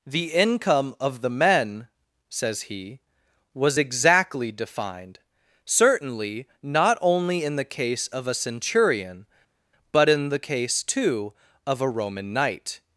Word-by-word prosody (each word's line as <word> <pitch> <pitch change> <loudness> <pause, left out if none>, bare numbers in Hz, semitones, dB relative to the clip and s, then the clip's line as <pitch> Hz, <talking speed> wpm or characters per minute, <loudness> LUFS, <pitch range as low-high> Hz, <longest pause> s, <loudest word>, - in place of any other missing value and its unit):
The 160 +4 -3
income 175 - +2
of 135 -2 -4
the 125 - -2
men, 120 - +2 0.4
says 110 -2 -4
he, 100 +4 -13 0.5
was 145 +2 +1
exactly 140 -1 +3
defined. 95 -4 -9 0.5
Certainly, 115 -2 +2 0.2
not 155 +12 +3
only 175 -1 +1
in 145 -1 -4
the 135 - -2
case 120 0 -3
of 130 0 -9
a 125 - -1
centurion, 115 - 0 0.7
but 150 0 +6
in 145 -1 +3
the 145 0 -2
case, 125 -5 -2
too, 105 - -1 0.3
of 135 -2 -2
a 135 0 0
Roman 100 -3 -6
knight. - - -3
130 Hz, 130 wpm, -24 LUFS, 110-150 Hz, 0.7 s, but